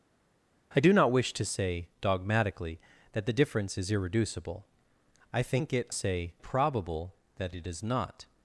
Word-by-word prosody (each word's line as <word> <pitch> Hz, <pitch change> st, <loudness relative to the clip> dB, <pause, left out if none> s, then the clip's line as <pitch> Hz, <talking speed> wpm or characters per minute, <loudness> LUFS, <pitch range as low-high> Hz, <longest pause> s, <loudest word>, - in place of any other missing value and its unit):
I -, -, +6 dB
do 180 Hz, +4 st, +9 dB
not 190 Hz, -11 st, +7 dB
wish 125 Hz, -2 st, +3 dB
to 110 Hz, -, -2 dB
say 90 Hz, -3 st, -2 dB
dogmatically 95 Hz, -3 st, 0 dB, 0.3 s
that 110 Hz, -, -4 dB
the 125 Hz, -, 0 dB
difference 110 Hz, -7 st, +1 dB
is 95 Hz, +1 st, -3 dB
irreducible; 100 Hz, 0 st, -2 dB, 0.7 s
I 120 Hz, -, +2 dB
think 130 Hz, +3 st, -1 dB
it 120 Hz, -2 st, 0 dB
say 90 Hz, -3 st, -2 dB
probable 95 Hz, -, -1 dB, 0.2 s
that 95 Hz, -2 st, -5 dB
it 90 Hz, -2 st, -11 dB
is 85 Hz, -2 st, -7 dB
not. 125 Hz, +3 st, -3 dB
100 Hz, 150 wpm, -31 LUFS, 90-120 Hz, 0.7 s, do